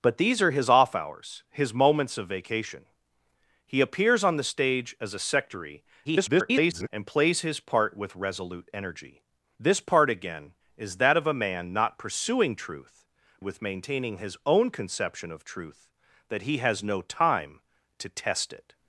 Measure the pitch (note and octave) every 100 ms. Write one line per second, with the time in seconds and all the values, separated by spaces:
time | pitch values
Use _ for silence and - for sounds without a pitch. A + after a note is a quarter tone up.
0 | B2 - E3+ A#3+ F#3 C#3 B2 B2+ C3 F2+
1 | D2+ - - - _ - C#3 A#2 C#3 D3+
2 | C3 - F#2 F#2+ - A2+ G#2+ C#2 _ _
3 | _ _ _ _ _ _ _ C3 C3 -
4 | G#3+ A#3+ F#3+ D#3 - - C3+ B2+ A#2+ -
5 | G#2+ G2 - C#3+ - F#2+ D2+ D2 _ _
6 | C#3+ D#3+ F#3+ G3 - B3 E3 A#2+ F#2+ G#2+
7 | G2 D3 D#3 E3+ D#3+ D3 - A#2 G#2+ G2+
8 | G2+ F2+ F#2+ F#2 F2+ F2 - G2+ F#2+ E2+
9 | C#2+ - _ _ _ _ B2+ G3 - E3+
10 | C#3+ G2 F2+ D#2+ D2+ _ _ - G#2+ F2+
11 | B2+ D#3+ D3+ C3+ G2+ F2+ F2 G2 A2+ -
12 | G#2+ - - B3+ F3 A2 - D2 C2 _
13 | _ _ _ _ G2 - G#2 F#2+ A2 C#3
14 | B2 F#2+ G2+ - C#3+ F3+ B3 - F#2+ -
15 | F2+ - E2+ D#2+ - F#2+ D#2+ - _ _
16 | _ _ _ G#2 G#2+ F#2+ B2 G#2 G#2 G2
17 | - - E3 A2+ D2 D2+ _ _ _ _
18 | G2 - - F#2+ - - _ _